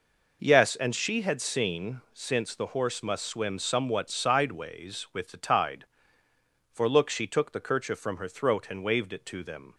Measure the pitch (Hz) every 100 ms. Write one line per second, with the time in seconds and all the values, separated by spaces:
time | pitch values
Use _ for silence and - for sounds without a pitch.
0 | _ _ _ _ 135 139 110 - 123 117
1 | - 226 190 139 - 135 104 85 98 127
2 | _ - - 123 110 - 104 131 123 -
3 | 107 98 - 117 104 95 - 123 131 107
4 | - - 127 135 143 85 80 82 90 101
5 | - 98 - - - 117 80 69 - _
6 | _ _ _ _ _ _ _ - 117 147
7 | 147 - 110 - 151 - - 135 - 104
8 | 107 90 92 - 135 104 - 95 101 120
9 | 92 92 - 95 85 76 69